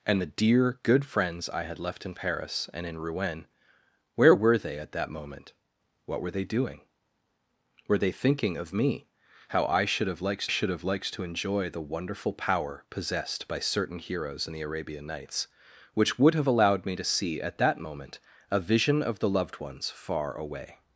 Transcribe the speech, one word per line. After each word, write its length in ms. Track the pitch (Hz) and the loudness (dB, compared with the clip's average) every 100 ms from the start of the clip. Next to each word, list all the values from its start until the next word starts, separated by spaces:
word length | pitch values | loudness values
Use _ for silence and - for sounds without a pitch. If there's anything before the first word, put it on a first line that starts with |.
And 140 | - 101 | 2 0
the 80 | 85 | 0
dear, 520 | - 110 120 127 120 | 2 4 6 4 0
good 220 | - 131 | 4 4
friends 420 | 139 - 90 85 - | 4 0 0 -4 -6
I 140 | 85 | -6
had 140 | 82 85 | -6 -6
left 280 | 87 - | -6 -6
in 100 | 95 | -10
Paris 560 | 87 92 82 78 - - | -4 -4 -4 -4 -8 -6
and 140 | 82 85 | -6 -6
in 120 | 82 | -6
Rouen 480 | 82 82 95 80 - _ _ _ _ _ _ - | -4 -2 -4 -6 -12 _ _ _ _ _ _ 6
where 200 | 139 170 | 8 10
were 220 | 110 117 | 6 4
they 200 | 80 73 | 0 -6
at 140 | 76 | -6
that 180 | 85 76 | -4 -4
moment? 440 | 78 73 67 - _ _ _ _ _ | -6 -10 -12 -16 _ _ _ _ _
What 160 | - 76 | -6 -4
were 120 | 87 | -2
they 120 | 92 | -4
doing? 380 | 95 110 120 69 _ _ _ _ _ _ _ _ _ _ - | -2 -2 -2 -6 _ _ _ _ _ _ _ _ _ _ 0
Were 100 | 101 | 2
they 140 | 95 | 2
thinking 460 | - 131 143 104 80 | 2 2 2 0 -2
of 160 | 85 | -4
me? 320 | 98 135 80 _ _ _ - - | 0 2 0 _ _ _ -20 -2
How 140 | 92 | 0
I 220 | - 87 101 | 2 2 2
should 220 | - 95 | 0 -2
have 120 | 85 | 0
liked 320 | 95 101 - | -2 -2 -4
should 220 | - 98 | -2 -2
have 120 | 87 | -2
liked 320 | 87 98 - | -2 -2 -4
to 80 | - | -6
enjoy 480 | 90 82 98 101 90 | -6 -4 -2 0 -2
the 100 | 82 | -6
wonderful 520 | 73 82 90 98 110 | -6 -6 -6 -4 -4
power 520 | - - 90 73 71 _ | -4 0 0 0 -8 _
possessed 560 | - 85 85 - - - | -8 -4 -4 -4 -8 -6
by 140 | 76 | -4
certain 400 | - 104 92 87 | 0 0 -2 -6
heroes 480 | - 90 73 71 - | -6 -4 -4 -6 -8
in 60 | |
the 80 | 80 | -6
Arabian 440 | 76 78 78 73 73 | -6 -6 -6 -10 -8
Nights, 400 | 76 69 - - _ - - - | -10 -6 -8 -8 _ -20 -20 -6
which 240 | - 107 - | 2 2 6
would 160 | 143 | 6
have 140 | 160 139 | 6 2
allowed 360 | 120 101 98 | 6 6 4
me 120 | 95 90 | 0 -4
to 80 | |
see 360 | 87 - 90 80 | -2 -2 -2 -2
at 180 | 87 - | -6 0
that 200 | 131 107 | 0 0
moment 400 | 80 73 67 - _ - _ | -8 -10 -12 -16 _ -20 _
a 80 | 98 | -2
vision 460 | 87 113 - 147 | 2 2 4 2
of 160 | 123 107 | 0 0
the 100 | 104 | 0
loved 300 | 98 87 - | 2 -2 -6
ones 320 | 73 67 - | -12 -8 -10
far 400 | - - 82 73 | -10 -4 -2 -2
away. 480 | - 76 69 67 - _ | -6 -8 -10 -12 -18 _